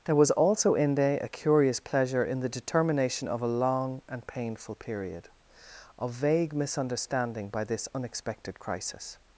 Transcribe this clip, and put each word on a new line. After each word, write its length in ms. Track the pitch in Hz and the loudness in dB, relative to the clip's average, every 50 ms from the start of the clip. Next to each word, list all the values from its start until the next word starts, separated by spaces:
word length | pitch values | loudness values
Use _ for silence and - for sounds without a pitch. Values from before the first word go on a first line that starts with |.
| _ | _
There 100 | - 156 | 4 6
was 160 | 147 151 143 | 6 6 6
also 420 | - - 160 185 214 - - 202 - | 6 4 4 4 4 4 4 4 4
inde 260 | - 147 143 139 139 | 4 4 4 4 4
a 300 | 139 139 143 - - 110 | 2 2 2 0 -4 -6
curious 480 | - - - 156 151 151 143 131 120 - | -10 -2 2 4 6 6 6 4 2 0
pleasure 460 | _ - - 135 131 127 131 127 117 | _ -2 2 2 2 2 2 0 0
in 140 | - 131 131 | 0 0 -2
the 100 | 127 123 | -2 -4
determination 760 | - 127 - - - 165 165 165 151 143 131 127 - - 135 | -4 -6 -8 0 0 2 2 4 2 2 0 0 -2 -4 -4
of 140 | 95 - 117 | -4 -4 -2
a 60 | 120 | -2
long 540 | 117 120 120 127 127 131 131 131 131 131 135 _ - | -2 0 2 2 2 0 0 -2 -4 -6 -10 _ -12
and 160 | 135 120 - | -12 -10 -10
painful 500 | - - 131 120 113 113 - - - 104 | -10 -8 -6 -6 -6 -8 -8 -10 -14 -12
period 540 | _ - - 113 101 95 90 87 85 - - - _ _ _ - - - - - - - - - - | _ -8 -8 -6 -6 -6 -6 -8 -10 -12 -16 -20 _ _ _ -20 -20 -20 -20 -20 -20 -20 -20 -10 -8
of 120 | 120 123 | -8 -8
vague 420 | 120 120 139 147 156 170 170 156 151 | -4 -2 0 2 2 2 0 -2 -2
misunderstanding 960 | 147 143 139 - 151 131 127 123 120 - - 139 127 123 120 110 110 101 101 | -4 -4 -2 -2 -4 -2 -2 -4 -6 -4 -4 -2 -2 -2 -2 -4 -6 -8 -4
by 140 | 101 110 107 | -4 -4 -2
this 240 | 110 113 107 - - - | -2 -4 -4 -4 -8 -6
unexpected 680 | 135 123 120 - - _ 117 113 _ - 98 92 - | -8 -8 -6 -8 -8 _ -6 -8 _ -10 -12 -12 -10
crisis. 600 | - - 92 92 - - - - - - - - _ _ _ | -6 -6 -6 -4 -6 -10 -10 -12 -16 -16 -16 -18 _ _ _